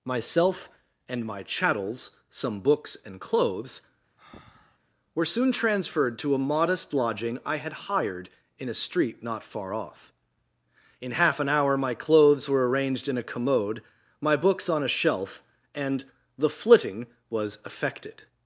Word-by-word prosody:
Myself 170 +9 +3 0.4
and 120 -2 -5
my 100 -3 -9
chattels - - -1 0.2
(some 100 - -3
books 145 +6 +2
and 95 -3 -15
clothes) - - -1 1.3
were 165 - 0
soon 245 +10 +3
transferred 205 - +1
to 140 +4 0
a 135 - +1
modest 160 +7 +1
lodging 115 -2 -2
I 155 - -2
had 155 +1 -9
hired 95 - -3 0.3
in - - -8
a - - -5
street - - 0
not - - -6
far - - -9
off. - - -9 0.9
In 125 0 -8
half 155 +1 +3
an 140 - -1
hour 140 -2 +3
my 135 -2 -1
clothes 145 0 +5
were 130 -2 +2
arranged 135 +1 -1
in 130 - -1
a 120 - -3
commode, 120 -4 -2 0.4
my 150 0 +3
books 185 +4 +2
on 155 -3 +1
a 130 - -2
shelf, 120 - +1 0.3
and 135 -2 -3 0.3
the 155 +1 +3
"flitting" 150 - +4 0.2
was 105 -1 -3
effected. - - -7
140 Hz, 145 wpm, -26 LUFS, 120-155 Hz, 1.3 s, clothes